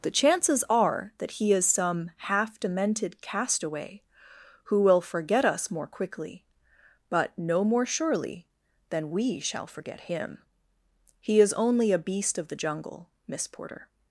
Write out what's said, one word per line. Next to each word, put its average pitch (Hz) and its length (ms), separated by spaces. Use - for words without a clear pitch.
The - 100
chances 320 580
are 208 500
that - 120
he 208 220
is 185 120
some 175 520
half 208 420
demented 196 640
castaway 196 800
who 208 160
will 185 200
forget 175 440
us - 240
more 156 160
quickly, - 600
but - 280
no 170 260
more 240 220
surely, 247 640
than 156 220
we 214 280
shall - 280
forget - 340
him. - 380
He 214 200
is 208 140
only 233 380
a 180 80
beast 196 400
of 160 80
the - 80
jungle, 156 540
Miss - 200
Porter." - 420